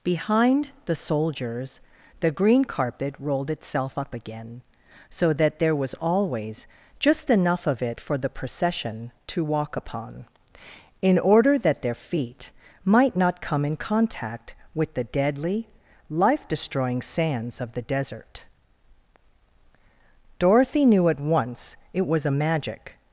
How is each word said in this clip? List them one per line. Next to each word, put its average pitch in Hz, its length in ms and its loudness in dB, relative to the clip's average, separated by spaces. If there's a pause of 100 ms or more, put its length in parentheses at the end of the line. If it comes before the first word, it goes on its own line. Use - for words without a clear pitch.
Behind 233 640 2 (180)
the 170 80 0
soldiers 135 840 -4 (420)
the 165 100 2
green 226 340 4
carpet 135 540 -4
rolled 139 300 -2
itself 143 500 -4
up 139 160 -6
again, 113 480 -12 (480)
so 165 240 0
that 151 260 2
there 160 160 2
was 139 200 -2
always 165 720 -2 (320)
just - 300 2
enough 180 380 4
of 135 140 0
it 117 180 -4
for - 180 -4
the 131 120 -2
procession 120 840 -4 (160)
to - 160 -4
walk 151 340 -2
upon, 120 480 -10 (760)
in 185 160 4
order 226 400 6
that 165 240 0
their 120 140 -2
feet - 560 -6 (320)
might 240 320 4
not 180 260 0
come 147 240 -2
in 156 120 -4
contact 208 760 -4 (220)
with 156 200 -4
the 123 100 -2
deadly, 147 600 -2 (420)
life 196 380 2
destroying 127 540 -2
sands 123 580 -4
of 120 140 -8
the 123 80 -6
desert. 135 640 -8 (1900)
Dorothy 254 460 4
knew 190 240 6
at 143 100 0
once 143 560 -2 (160)
it 185 160 -2
was 151 180 0
a 147 60 0
magic 147 680 -4 (140)